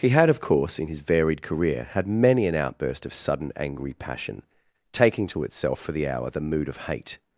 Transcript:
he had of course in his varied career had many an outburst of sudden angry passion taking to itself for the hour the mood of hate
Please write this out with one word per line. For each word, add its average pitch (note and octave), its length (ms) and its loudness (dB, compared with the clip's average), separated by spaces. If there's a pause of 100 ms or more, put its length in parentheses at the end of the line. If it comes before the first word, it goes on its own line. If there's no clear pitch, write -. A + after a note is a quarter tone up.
he C3 80 4
had D#3 220 6
of C3+ 100 2
course D2 380 0
in D#2 80 -4
his D2+ 160 -8
varied D#2+ 400 2
career D#2 500 -2
had F#2+ 160 -2
many A#2 400 4
an D#2+ 80 0
outburst C2+ 480 -2
of - 80 -6
sudden C#2+ 420 -2
angry C#2 380 -6
passion - 520 -10 (500)
taking A2+ 340 4
to E2 160 -4
itself - 380 -2
for - 100 -8
the D2 160 -2
hour B1 240 -4
the D2+ 100 -6
mood D2+ 280 -2
of - 180 -10
hate - 320 -6 (200)